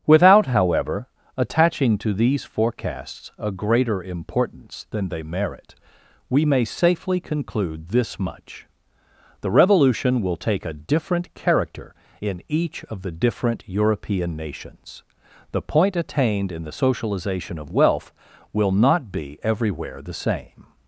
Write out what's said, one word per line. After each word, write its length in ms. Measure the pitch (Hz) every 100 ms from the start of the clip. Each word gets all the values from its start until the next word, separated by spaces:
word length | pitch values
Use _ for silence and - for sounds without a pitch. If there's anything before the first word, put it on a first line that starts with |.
| -
Without, 400 | 151 180 208 139
however, 600 | 113 92 78 69 90 127 _ _ -
attaching 600 | 123 - 165 - 127 104
to 140 | 113
these 300 | 98 117 139
forecasts 880 | - - 113 - 90 65 - - - -
a 140 | 110
greater 500 | 95 104 120 120 98
importance 880 | 92 87 80 123 123 - - - -
than 200 | 107 95
they 120 | 85
merit, 540 | 80 87 95 65 _ - _ _ _ _ _
we 140 | 131
may 220 | 151 135
safely 540 | 120 - 175 175 - 185
conclude 680 | - 151 - 110 90 78 82
this 280 | 120 120 -
much: 500 | 90 - - - - _ _ _ _ _ _ _
the 100 | 98
Revolution 720 | 113 180 190 135 117 127 127
will 140 | 95 87
take 280 | - 98
a 80 | 85
different 580 | 76 78 156 - 175 175
character 580 | - - 143 87 - - _ _ _
in 200 | 104 90 -
each 380 | 151 170 -
of 180 | - 104
the 80 | 92
different 540 | 82 120 - 120 117 -
European 720 | 95 107 107 - 98 87 80
nations; 680 | 80 - - - - - _ _ _ - _
the 100 | 98
point 360 | - 151 196 180
attained 560 | 160 - 120 104 95
in 100 | 82
the 80 | 80
socialization 880 | - 127 127 110 98 98 95 - 82
of 140 | 76
wealth 400 | 104 147 76 - _ _ - -
will 180 | 104 101
not 400 | 95 123 170 117
be 260 | 92 73 73
everywhere 580 | 110 110 110 80 73 67
the 120 | 69
same. 560 | 90 113 82 64 - - _